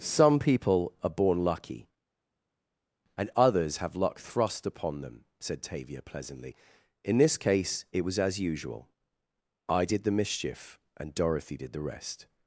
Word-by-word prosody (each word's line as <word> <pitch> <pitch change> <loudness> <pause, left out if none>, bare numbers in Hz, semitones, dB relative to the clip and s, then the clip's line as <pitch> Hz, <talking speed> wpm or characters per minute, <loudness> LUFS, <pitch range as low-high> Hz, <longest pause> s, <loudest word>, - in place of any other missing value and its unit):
"Some 150 -2 +7
people 105 -10 +2
are - - 0
born 90 0 +2
lucky, 85 -2 -3 1.3
and 100 +2 -4
others 90 - +4
have - - -6
luck - - -1
thrust - - -2
upon 75 -4 -5
them," 65 -3 -14 0.2
said - - -6
Tavia 65 - -9
pleasantly. 65 -2 -12 0.5
"In 100 +3 0
this 150 +3 +6
case 95 -5 +1
it 90 - +1
was 95 +3 -2
as 95 +1 0
usual. 80 -6 -5 0.8
I 90 +1 +3
did 105 0 -1
the 105 - +1
mischief 105 0 -3 0.2
and 75 +1 -11
Dorothy 80 -4 -1
did - - -12
the 75 - -6
rest. 75 -3 -8
90 Hz, 150 wpm, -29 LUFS, 75-105 Hz, 1.3 s, Some